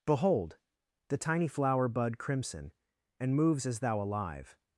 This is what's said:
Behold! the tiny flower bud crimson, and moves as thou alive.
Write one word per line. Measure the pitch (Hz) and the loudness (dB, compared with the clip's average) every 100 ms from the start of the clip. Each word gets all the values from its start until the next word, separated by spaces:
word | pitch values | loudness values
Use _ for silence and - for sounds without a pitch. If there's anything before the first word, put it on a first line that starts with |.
Behold! | - 139 190 139 82 - _ _ _ _ _ | 2 2 4 2 0 -12 _ _ _ _ _
the | 139 | -4
tiny | 160 165 165 | 0 0 0
flower | - 135 131 127 | 0 2 2 2
bud | 117 117 117 | 0 -2 -2
crimson, | - 135 123 80 71 _ _ _ _ _ | -4 -4 -4 -8 -12 _ _ _ _ _
and | 127 | 0
moves | 139 160 147 | 2 4 2
as | 127 113 | -2 -2
thou | 127 107 | -2 0
alive. | 101 104 90 71 67 - _ | -2 -2 -4 -6 -14 -20 _